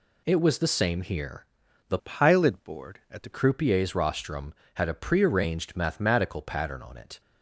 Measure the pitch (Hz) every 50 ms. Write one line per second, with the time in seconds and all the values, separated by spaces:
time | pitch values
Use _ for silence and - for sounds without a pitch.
0 | _ _ _ _ _ 160 185 165 165 160 135 - - - - - 101 87 85 87
1 | 90 - 98 78 71 - - - - _ _ _ _ _ _ _ _ _ 92 92
2 | _ - - - 147 151 180 185 175 135 90 - _ - 78 76 65 76 98 -
3 | _ _ - 95 - 107 - - - 135 135 - 156 131 98 92 95 90 - 90
4 | 78 78 - - - - 76 71 69 73 - _ _ _ _ - 87 82 80 _
5 | - - 165 190 202 170 107 95 87 82 82 85 - - - 90 85 80 - -
6 | 104 107 117 120 95 - - 78 - - - 76 78 76 67 64 - 60 64 60
7 | 55 _ - - _ _ _ _